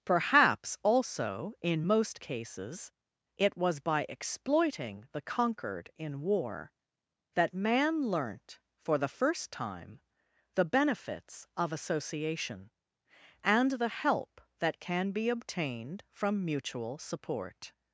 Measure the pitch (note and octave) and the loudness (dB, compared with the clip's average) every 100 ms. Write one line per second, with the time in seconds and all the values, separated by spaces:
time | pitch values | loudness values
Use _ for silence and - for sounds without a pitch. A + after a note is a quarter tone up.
0 | - F3 - C#4+ G#3+ G#2+ - - G#3 B3 | 2 2 6 6 6 4 -6 0 4 4
1 | - - A2 G2 E3+ - E3+ D#3+ E3 A3 | 2 -4 -2 -2 -8 -4 -2 0 2 2
2 | A3 - - B2 A#2 - G2+ F3 - _ | 2 -6 -8 -6 -6 -8 -10 -10 -14 _
3 | _ _ _ - G3 F3 F3+ D3 E3 D3+ | _ _ _ 0 0 4 0 2 0 0
4 | - - - - - D4+ E4 - A#2+ G2+ | -2 -8 -8 -8 2 2 2 0 -8 -8
5 | A#2 D3 - - A#3+ A3 A2 F#2 - - | -8 -10 -4 0 0 0 -4 -6 -8 -10
6 | D#3+ C#3 E3 G3+ A#2+ E2+ D#2 _ _ _ | -8 -4 0 0 0 -6 -10 _ _ _
7 | _ _ _ - E3+ F3+ G#3 B3 D4+ D#4+ | _ _ _ 0 0 0 2 2 2 0
8 | B3+ F3 B2 G2+ - - _ _ - D3 | 0 0 -2 -6 -16 -20 _ _ 0 2
9 | C#3 - C4+ E4+ - - A2+ F2+ F2 A2+ | 2 2 0 0 -8 -6 -6 -6 -12 -18
10 | _ _ _ _ _ - E3 C4 D4 A#3 | _ _ _ _ _ 0 2 4 2 0
11 | - F2 - - - - E3+ D#3 - D#3+ | -6 -10 -12 -20 -12 -4 -2 -4 -2 -4
12 | - D3+ D#3 D#3+ - G2 F#2+ _ _ _ | -2 -6 -4 -4 -6 -10 -14 _ _ _
13 | _ - - _ F#3+ G#3+ C4 B3+ A#3 - | _ -20 -20 _ 2 4 4 2 -2 2
14 | D4+ E3 - - _ _ E3 - - F3 | 2 2 -2 -16 _ _ -2 -2 -2 0
15 | G3 G3 A3+ A#3+ - F#3 D3 A#2 A#2 G3 | 0 0 -2 -2 -4 -4 -4 -4 -8 -12
16 | - - G3+ G#3 F3 D3 - B2+ A2+ C#3+ | -14 -4 0 0 0 -2 -4 -6 -6 -8
17 | - D#3+ - B2+ F#2 - - _ _ | -8 -8 -4 -6 -6 -12 -20 _ _